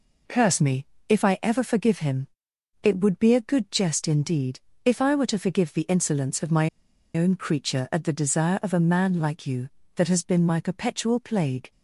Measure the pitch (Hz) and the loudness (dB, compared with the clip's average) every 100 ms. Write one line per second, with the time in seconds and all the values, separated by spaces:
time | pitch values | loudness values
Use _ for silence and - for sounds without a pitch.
0 | _ _ _ 247 220 - 143 131 - - | _ _ _ 2 2 4 0 0 -6 -20
1 | - 214 202 190 214 233 240 226 233 190 | 0 2 2 0 0 -2 0 0 2 0
2 | 147 131 139 _ _ _ _ _ 214 185 | -2 -2 -6 _ _ _ _ _ 0 2
3 | 208 175 226 247 - 277 202 - 180 - | 0 4 4 4 2 -2 -2 -2 -2 -2
4 | - 147 147 160 131 127 _ - - 226 | 0 0 0 -2 -2 -8 _ -2 -2 0
5 | 269 294 254 202 196 180 170 - - 185 | 0 0 0 -2 -2 0 -2 -2 0 0
6 | - 143 131 - 156 160 160 _ _ _ | 0 -2 -2 -4 -2 0 0 _ _ _
7 | _ 165 180 185 - 151 - 135 127 160 | _ 0 0 0 -2 -2 -2 -4 -2 -4
8 | 160 147 143 165 165 190 190 180 170 175 | -4 -2 -2 0 0 -2 0 0 2 2
9 | 190 175 156 151 139 127 131 - - - | 0 0 -2 -4 -6 -6 -8 -16 -14 -2
10 | 170 180 - 175 170 165 185 - 247 - | 0 0 0 2 2 0 -4 -6 -6 -4
11 | 226 240 - 214 147 127 - _ | -2 -4 -2 -2 -2 -4 -10 _